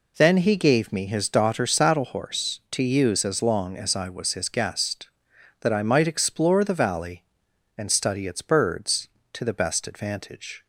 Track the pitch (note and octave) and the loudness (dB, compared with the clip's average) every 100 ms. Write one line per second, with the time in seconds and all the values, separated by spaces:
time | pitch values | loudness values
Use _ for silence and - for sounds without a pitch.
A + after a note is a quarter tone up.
0 | _ - D#3 F#3 F3+ G3 D#3 A#2+ G#2+ G2 | _ 4 6 6 4 4 6 4 2 -4
1 | F#2+ G#2+ - A#2+ G#2+ A2+ B2 - D#3 D#3 | -2 -4 2 2 2 0 -2 2 2 2
2 | B2 F2+ - - - - _ - B2+ C3+ | -2 -8 -8 -8 -6 -10 _ -4 0 4
3 | C3 F#2 G2+ F#2 A2+ G#2+ F2+ F#2+ G2+ G2+ | 4 2 -2 0 0 0 -2 -8 -4 -4
4 | F#2 F2 E2+ F#2 - - G2+ - - - | -6 -6 -6 -6 -4 -2 -4 -2 -6 -6
5 | - _ _ _ - _ A2+ G#2+ G#2+ C3+ | -14 _ _ _ -20 _ -2 -2 2 2
6 | E3 - - - D#3+ F#3+ G3+ E3+ A2+ E2+ | 0 -2 -4 0 2 2 0 0 -2 -2
7 | F2 F2 _ _ _ _ _ - G2 - | -8 -14 _ _ _ _ _ -12 -4 -2
8 | A2 G2+ F#2+ - - D#3 G2+ E2 - - | -2 -4 -8 -10 0 2 2 -2 -4 -6
9 | - _ _ - A#2+ G2+ E2+ - - - | -6 _ _ -6 -6 -2 -2 -2 -8 -8
10 | G#2 G2+ - - - - | -8 -8 -10 -16 -16 -16